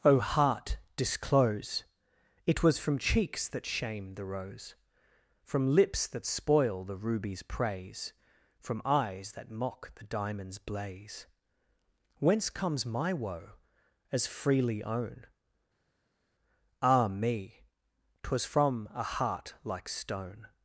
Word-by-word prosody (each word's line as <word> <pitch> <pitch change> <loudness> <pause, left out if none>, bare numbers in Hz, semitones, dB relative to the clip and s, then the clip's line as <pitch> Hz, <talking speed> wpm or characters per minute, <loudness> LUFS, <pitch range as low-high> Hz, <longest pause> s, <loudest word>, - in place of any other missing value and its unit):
O 140 -3 +9
heart, 140 -2 +2 0.2
disclose! 120 -7 +2 0.6
It 165 - +3
was 165 -2 +7
from 150 -2 +1
cheeks 125 - +2
that - - -6
shame 100 -3 -4
the 100 - -8
rose, 95 0 -9 0.7
From 135 0 +2
lips 195 - +5
that - - -8
spoil 130 -11 +3
the 100 +1 -7
ruby's 105 -2 -3
praise, 95 -6 -4 0.5
From 110 -2 -5
eyes 110 -8 +1
that - - -13
mock 125 +4 -6
the - - -19
diamond's 100 -3 -5
blaze: 100 0 -9 0.9
Whence 190 +7 +4
comes 160 -9 -1
my 125 +10 -1
woe? 100 - -6 0.6
as - - +4
freely 125 -6 +1
own; 115 -1 -5 1.5
Ah 125 -3 +7
me! 100 - -3 0.6
'twas - - +1
from 135 -8 +2
a - - -4
heart - - -2
like - - -6
stone. 95 +3 -6
110 Hz, 115 wpm, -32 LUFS, 100-135 Hz, 1.5 s, O